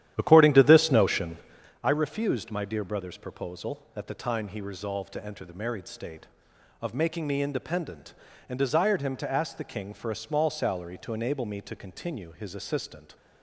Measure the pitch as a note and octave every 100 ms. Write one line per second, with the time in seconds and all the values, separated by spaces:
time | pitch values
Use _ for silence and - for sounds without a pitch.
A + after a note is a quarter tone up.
0 | _ - - D#3+ D3+ C#3 B2 D#3 - A#2+
1 | G2 - E2+ E2 - - - _ A#2+ D3+
2 | D3+ - A3+ B2 - G#2 G2+ G#2+ F#2+ G#2
3 | F2+ - F#2+ - F2+ F2+ A2+ C#3+ - -
4 | - - B2 A2+ G#2 G#2+ G2+ F#2+ G2+ G2
5 | F#2+ G#2 G#2 G2+ F2 F2 A2+ A2+ F2 -
6 | F2+ D#2+ - _ _ _ - _ A2+ A#2
7 | D#3+ E3+ D3+ C#3+ C#3+ C3 - F3+ C#3 D#2
8 | - - - - - B2+ C3+ D3+ G3+ F#3+
9 | C#3 C3 C#3 C3+ D#3+ - - A2 G2 G2+
10 | A#2 A2 - D3+ D#3 - A#2 F#2 F2 F#2
11 | - A2 A#2 C#3 A2 G2+ - A2 F#2+ -
12 | F3 C3+ E2+ D#2+ G2+ F#2+ - D3 - D#2+
13 | D2 - _ _